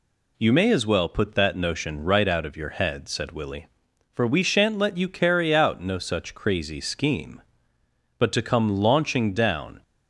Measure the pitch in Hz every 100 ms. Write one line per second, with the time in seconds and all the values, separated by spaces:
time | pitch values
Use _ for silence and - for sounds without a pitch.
0 | _ _ _ _ 110 139 226 190 107 101
1 | 85 - 104 - 98 90 87 82 78 76
2 | 80 101 98 85 78 78 76 - 90 71
3 | - - 73 78 71 71 - _ _ _
4 | _ - 117 160 180 202 214 208 208 175
5 | 185 - 175 175 160 156 135 67 92 92
6 | - 85 - - 107 92 78 76 - -
7 | 147 107 64 60 _ _ _ _ _ _
8 | _ _ 113 123 - 120 107 98 104 147
9 | 151 131 110 95 113 78 65 - _ _